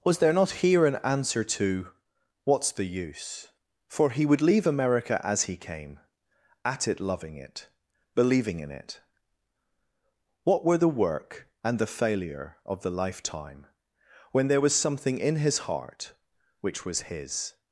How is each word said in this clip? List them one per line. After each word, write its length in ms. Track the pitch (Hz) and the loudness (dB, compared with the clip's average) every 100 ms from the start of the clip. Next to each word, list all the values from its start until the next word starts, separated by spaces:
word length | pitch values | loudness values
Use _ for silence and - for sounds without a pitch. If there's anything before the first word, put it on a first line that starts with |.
Was 140 | 180 170 | 2 4
there 160 | 160 | 4
not 160 | 175 190 | 4 2
here 380 | - 180 180 156 | 2 4 6 4
an 80 | 139 | 2
answer 400 | - 135 131 113 | 0 0 0 -2
to 480 | 107 - 101 95 90 _ _ _ _ _ | -2 0 0 0 -6 _ _ _ _ _
"What's 280 | - 139 - | 0 2 0
the 140 | - | -4
use?" 640 | 95 90 85 73 - - - _ _ _ _ | -6 -4 -8 -10 -14 -14 -18 _ _ _ _
For 220 | - 147 | 0 2
he 160 | 123 | 2
would 160 | 147 143 | 2 4
leave 260 | 156 214 175 | 6 4 2
America 540 | 143 127 123 - 113 | 2 2 0 0 -2
as 200 | - 104 | 0 -2
he 140 | - 87 | -2 -6
came 420 | - 80 73 73 _ _ _ _ _ _ | -10 -10 -12 -18 _ _ _ _ _ _
at 240 | 120 135 - | -6 -4 -4
it 140 | 92 | -2
loving 340 | 98 92 80 76 | -4 -6 -8 -14
it, 320 | 67 - - _ _ _ _ - | -16 -18 -20 _ _ _ _ 2
believing 440 | 127 131 107 85 | 4 4 2 -6
in 120 | 73 | -10
it. 300 | 69 - - _ _ _ _ _ _ _ _ _ _ _ _ _ _ | -12 -14 -20 _ _ _ _ _ _ _ _ _ _ _ _ _ _
What 200 | - 175 | 0 2
were 140 | 165 170 | 2 4
the 100 | 170 | 2
work 600 | 131 90 76 - - - _ | 2 0 0 -8 -20 -20 _
and 140 | 113 117 | -4 0
the 80 | 110 | -2
failure 720 | - 113 104 87 71 73 - | 0 0 0 -4 -8 -12 -14
of 180 | - 95 | -8 -4
the 80 | 92 | -4
lifetime 760 | 90 95 - - 78 73 69 - _ _ _ _ - _ | -4 -4 -6 -10 -10 -12 -18 -20 _ _ _ _ -20 _
when 160 | 135 135 | 0 2
there 140 | 143 | 4
was 140 | 143 | 4
something 440 | - 156 139 135 127 | 2 -2 -2 -2 0
in 180 | 139 156 | 0 2
his 220 | 151 - | 0 0
heart 560 | - 76 62 - - _ _ _ _ _ | -4 -6 -6 -16 -18 _ _ _ _ _
which 240 | 101 - | -6 -6
was 180 | 90 85 | -6 -8
his? 520 | - 82 69 - - _ _ | -8 -10 -8 -8 -10 _ _